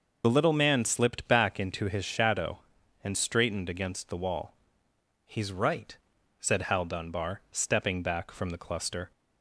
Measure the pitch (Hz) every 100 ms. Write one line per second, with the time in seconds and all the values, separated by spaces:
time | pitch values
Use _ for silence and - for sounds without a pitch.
0 | _ _ 117 131 160 151 147 135 113 -
1 | 120 - - 120 104 - 95 - 104 101
2 | - - 113 101 80 - _ _ _ _
3 | 101 95 - 117 117 101 90 90 95 90
4 | - 90 92 82 - _ _ _ _ _
5 | _ _ _ - 101 92 123 170 - -
6 | _ _ _ _ - 101 - 95 85 85
7 | 82 85 82 98 _ - - 110 107 90
8 | 87 85 - - 92 82 - 82 - 87
9 | 90 _ _ _